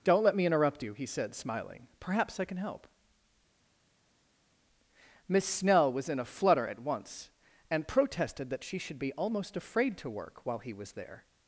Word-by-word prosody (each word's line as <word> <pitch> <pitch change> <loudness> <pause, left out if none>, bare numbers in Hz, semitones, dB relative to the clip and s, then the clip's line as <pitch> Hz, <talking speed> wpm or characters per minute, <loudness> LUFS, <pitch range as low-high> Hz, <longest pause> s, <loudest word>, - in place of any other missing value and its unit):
"Don't 185 +3 +6
let 200 -2 +6
me 185 -3 +3
interrupt 150 -4 +3
you," 105 -4 -7
he 135 +5 -7
said, 110 - -4
smiling. - - -7
"Perhaps 200 +1 -1
I 190 - 0
can 190 - -9
help." 205 +3 -7 2.4
Miss 195 0 +3
Snell 190 -6 +6
was 135 +3 -4
in 140 -4 -1
a 120 - -4
flutter - - +4
at - - -8
once, - - -6 0.4
and 155 -1 0
protested 170 - +1
that 130 - -5
she 190 - -6
should 165 -5 -8
be 135 +1 -4
almost 200 +3 -3
afraid 225 +6 0
to 135 - -9
work 105 - -11
while 120 -2 -3
he 115 +1 -10
was 100 -1 -11
there. - - -13
170 Hz, 180 wpm, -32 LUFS, 135-195 Hz, 2.4 s, Don't